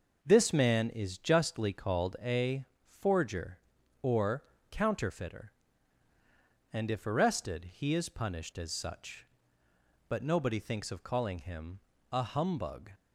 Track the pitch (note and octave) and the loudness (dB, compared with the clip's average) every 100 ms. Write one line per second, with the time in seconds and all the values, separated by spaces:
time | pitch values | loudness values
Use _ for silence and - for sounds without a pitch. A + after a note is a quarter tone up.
0 | _ _ C#3 A3 - D3+ B2 A2+ A2+ A2+ | _ _ 8 8 8 4 6 4 2 -2
1 | G2 - - E3 D#3 - G#2+ - G2+ F2+ | -4 -4 4 4 4 -2 -2 -2 0 2
2 | F2+ F#2+ A#2+ B2 B2+ C3+ C3 _ _ - | 0 -2 -2 0 0 -2 -8 _ _ -4
3 | G3 F#3+ B2+ F#2 F2 F#2 _ _ _ _ | 2 2 2 -4 -6 -14 _ _ _ _
4 | C3 A#2 G2+ C3 _ _ _ - A3 G#3 | 0 2 2 -2 _ _ _ -2 -2 0
5 | G2 - F#2 - G#2 _ _ _ _ _ | -4 -6 -10 -10 -18 _ _ _ _ _
6 | _ _ _ _ _ _ _ A2 A2 G#2+ | _ _ _ _ _ _ _ -4 -2 -2
7 | A2 A2+ A3+ - - E2 F2 - C#3+ E3 | 0 2 2 2 -6 -8 -10 -6 -2 -2
8 | E3 - A2 E2+ E2 - E2+ - E2 - | -2 -6 -4 -4 -8 -8 -8 -6 -8 -10
9 | - - - _ _ _ _ _ _ _ | -14 -16 -20 _ _ _ _ _ _ _
10 | _ A2+ C3+ E3+ C3 A2 - A2 - F2+ | _ -4 0 2 2 0 -2 -6 -4 -8
11 | - B2 A2+ F2+ - E2 D#2+ F#2+ _ _ | -2 -2 0 -4 -6 -8 -8 -12 _ _
12 | _ B2+ A#2+ C#3+ F3+ D#3 E2+ B1 E2 - | _ -4 -2 0 0 -2 -4 -8 -16 -20
13 | _ | _